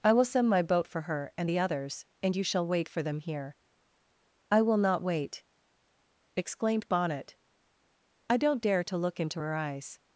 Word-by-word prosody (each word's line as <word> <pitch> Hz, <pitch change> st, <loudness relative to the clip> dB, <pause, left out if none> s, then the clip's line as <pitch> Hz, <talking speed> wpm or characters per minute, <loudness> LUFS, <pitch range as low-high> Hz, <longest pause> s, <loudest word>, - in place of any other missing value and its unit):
I 215 Hz, 0 st, +8 dB
will 250 Hz, +2 st, +7 dB
send 245 Hz, -1 st, +3 dB
my 185 Hz, -4 st, +5 dB
boat 175 Hz, 0 st, +2 dB
for 165 Hz, -, -5 dB
her 150 Hz, -3 st, -4 dB
and 175 Hz, 0 st, -1 dB
the 170 Hz, +1 st, +1 dB
others, 145 Hz, -7 st, -2 dB, 0.2 s
and 190 Hz, -1 st, +2 dB
you 195 Hz, -, +1 dB
shall 180 Hz, -1 st, +1 dB
wait 170 Hz, -1 st, 0 dB
for 165 Hz, -, -4 dB
them 150 Hz, -1 st, -3 dB
here." 145 Hz, -3 st, -7 dB, 0.9 s
"I 215 Hz, +1 st, +7 dB
will 225 Hz, -1 st, +4 dB
not 190 Hz, -3 st, +3 dB
wait!" 165 Hz, -6 st, -3 dB, 0.9 s
exclaimed 220 Hz, +4 st, -1 dB
Bonnet. 175 Hz, -6 st, -1 dB, 0.9 s
"I 240 Hz, -, +5 dB
don't 290 Hz, -3 st, +2 dB
dare 195 Hz, -4 st, +3 dB
to 185 Hz, -1 st, -3 dB
look 175 Hz, 0 st, -2 dB
into 160 Hz, 0 st, -3 dB
her 155 Hz, 0 st, -3 dB
eyes. 145 Hz, -3 st, -5 dB
175 Hz, 185 wpm, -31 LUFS, 155-205 Hz, 0.9 s, I